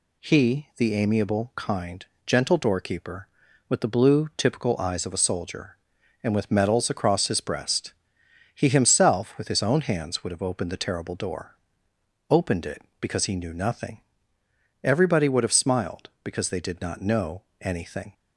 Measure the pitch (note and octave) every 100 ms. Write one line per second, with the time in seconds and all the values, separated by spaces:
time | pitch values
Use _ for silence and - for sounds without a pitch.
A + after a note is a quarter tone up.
0 | _ _ - D#3 A#2+ C#3 - - A#2 G#2
1 | G#2 A2 G2+ G#2+ A#2+ - - G2 F2 F#2
2 | - _ - B2+ B2+ F3 A#2+ F#2 - F2
3 | - F2+ - _ _ _ _ B2+ A#2 A#2+
4 | C3 D3 D#3 - - - B2 - F#2 F2
5 | - F#2+ - F#2 E2 - - _ _ _
6 | _ _ B2 G#2 - G#2 G2 A#2 - -
7 | A2 G2 - A#2 - D2+ - - - _
8 | _ _ _ _ _ - C#3+ C3+ A#2+ -
9 | F#3 F#2+ - - G#2+ G2 G2+ D3+ C#3 F2+
10 | D#2 - F2+ E2+ F#2+ F2+ F2+ F2+ - F2
11 | E2+ F2+ G2+ D#2 - _ _ _ _ _
12 | _ _ _ D#3+ - F#2 E2 - _ _
13 | - G2 - F#2 E2+ E2+ G2+ - - A2
14 | _ _ _ _ _ _ _ _ C3+ C#3
15 | F3+ E3 D3 C3 A2+ - C#3 B2+ F2 F#2+
16 | - _ - - F#2+ F#2 F#2 E2+ F2+ -
17 | G2 A2+ E2 F2+ _ _ G2 F2 E2+ F#2+
18 | F#2+ _ _